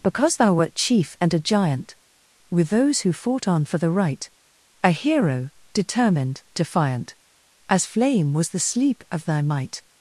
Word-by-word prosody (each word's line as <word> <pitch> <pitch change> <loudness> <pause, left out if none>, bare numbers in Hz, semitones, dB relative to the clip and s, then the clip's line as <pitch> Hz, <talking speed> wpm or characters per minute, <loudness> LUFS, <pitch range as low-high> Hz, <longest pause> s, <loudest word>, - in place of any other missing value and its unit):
Because 290 - +2
thou 230 -8 +4
wert 165 -1 +1
chief 210 - +1
and 175 -1 +1
a 170 - +3
giant 170 -5 0 0.5
With 175 -3 +1
those 265 +5 +3
who 185 -3 +1
fought 245 - -3
on 165 -5 +2
for 175 - -3
the 170 -1 0
right 175 -7 -1 0.5
A 190 - +6
hero 160 - 0 0.2
determined, 185 - 0
defiant; 150 -7 -2 0.5
As 190 -3 +3
flame 220 - +1
was 160 +1 0
the 185 - -5
sleep 250 +5 +1
of 170 -2 -6
thy 155 -3 -1
might. 145 -2 -4
175 Hz, 160 wpm, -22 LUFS, 155-225 Hz, 0.5 s, A